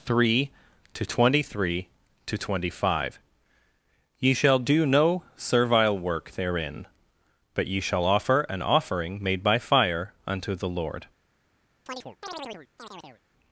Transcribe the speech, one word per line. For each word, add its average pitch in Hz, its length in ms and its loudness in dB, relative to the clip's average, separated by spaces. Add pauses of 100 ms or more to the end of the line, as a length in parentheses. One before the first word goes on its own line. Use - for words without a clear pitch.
Three 120 480 2 (440)
to 113 100 -4
twenty 139 460 2
three 87 380 -2 (360)
to - 120 -6
twenty 90 500 -4
five 76 320 -2 (1000)
Ye 131 140 4
shall 135 240 4
do 143 300 2
no 156 360 2 (120)
servile 113 640 2
work 87 320 -6
therein: 87 560 -4 (680)
but 95 140 -2
ye 95 140 -2
shall 90 240 0
offer 107 440 4
an 92 140 -6
offering 98 580 -2
made 95 220 -2
by 107 160 4
fire 95 560 0 (100)
unto 98 300 -4
the 90 140 -6
LORD. 82 360 -6 (2500)